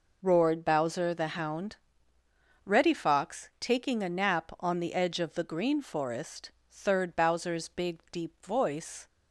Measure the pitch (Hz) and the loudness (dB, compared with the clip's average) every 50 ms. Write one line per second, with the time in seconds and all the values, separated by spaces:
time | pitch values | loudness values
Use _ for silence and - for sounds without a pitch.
0 | _ _ _ _ 185 185 180 170 165 160 165 165 165 165 156 156 160 165 160 185 | _ _ _ _ 2 4 6 6 6 4 2 0 2 4 4 4 4 2 0 -2
1 | 175 175 170 165 160 156 151 175 160 151 151 160 185 214 - _ _ _ _ _ | -2 -2 0 -2 -4 -4 -4 -4 -4 -4 -4 -6 -8 -10 -12 _ _ _ _ _
2 | _ _ _ _ _ _ _ _ _ _ _ _ _ - 202 240 294 339 - - | _ _ _ _ _ _ _ _ _ _ _ _ _ 4 4 4 4 4 0 2
3 | - 160 147 139 156 - - - - - _ _ - - 240 262 254 285 254 220 | 2 4 4 4 2 -2 -10 -18 -18 -20 _ _ -2 0 0 0 0 -2 -2 -2
4 | 202 175 175 185 196 202 180 165 - - - - 185 175 175 175 170 165 - 185 | -2 -4 -2 0 0 2 0 0 -2 -6 -14 -4 -2 -2 0 0 -2 -2 0 0
5 | 180 180 170 - 170 156 - 175 165 - 165 160 214 269 294 294 262 - - 156 | 0 0 0 -2 -4 -2 -2 -6 -4 -4 -4 -2 0 0 0 -2 -2 -4 -4 -4
6 | 139 123 117 120 160 - - - - - _ _ _ _ - - - 208 196 185 | -2 -2 -4 -6 -8 -10 -14 -16 -18 -18 _ _ _ _ -20 -4 0 2 2 2
7 | 185 180 - - 165 165 170 170 - 180 170 165 165 - _ - 180 175 170 - | 0 -2 0 2 4 4 2 0 -2 -4 -4 -4 -6 -8 _ -4 -4 -4 -6 -8
8 | _ _ - 175 165 160 _ _ - - 208 262 247 165 143 156 - - - - | _ _ -8 -8 -8 -8 _ _ -10 -4 0 0 0 0 -2 -6 -10 -12 -16 -16
9 | - _ _ _ _ _ | -18 _ _ _ _ _